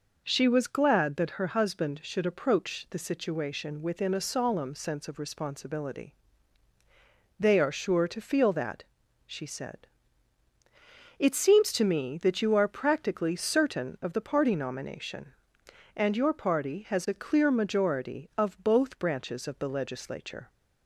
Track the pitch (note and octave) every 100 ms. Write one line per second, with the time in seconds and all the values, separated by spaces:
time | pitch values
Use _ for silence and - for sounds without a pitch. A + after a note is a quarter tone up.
0 | _ _ - - B3+ B3 A#3 - C#4+ G#3+
1 | D3+ C#3+ E3 - F#3 A3+ G#3 - D3+ C#3+
2 | - - F3 - - G3 - - - E3+
3 | - - - D#3+ C#3+ C#3+ D3+ D3 E3 E3+
4 | G3 F#3+ - C4 B3 G3 C3 D3+ - D3
5 | - D3 D3 - D3+ C#3 C3+ D3+ C#3+ -
6 | - _ _ _ _ _ _ _ _ _
7 | _ _ _ _ G#3+ G3 C#3+ - - F3
8 | E3+ A3+ - C#4 A#3 D#3 A#2 - - _
9 | _ _ _ - D3+ - C3+ - _ _
10 | _ _ _ _ _ _ _ _ - -
11 | - _ C#4 - - G#4 G#4 - G#3 D#3+
12 | B2+ D#3 F#3+ F3+ A3 G#3 G3+ - C#4+ D4+
13 | - F3 E3 F3 - D#4 D4+ - B2+ -
14 | F3+ G#3+ - D4 C4+ F3 C3 B2+ C#3+ -
15 | - - C#3 _ _ _ - - - -
16 | G#3 G#3 C#4+ D4+ G3 D#3+ C#3 E3+ G#3+ F#3+
17 | - G3 - D4+ D4 B3 G#3 G3 F#3+ C3+
18 | B2+ A#2+ - - G#3 - A3 A3+ C4+ -
19 | F3+ C3+ - B2+ - C3+ C#3 C3+ B2+ B2
20 | - - - - - _ _ _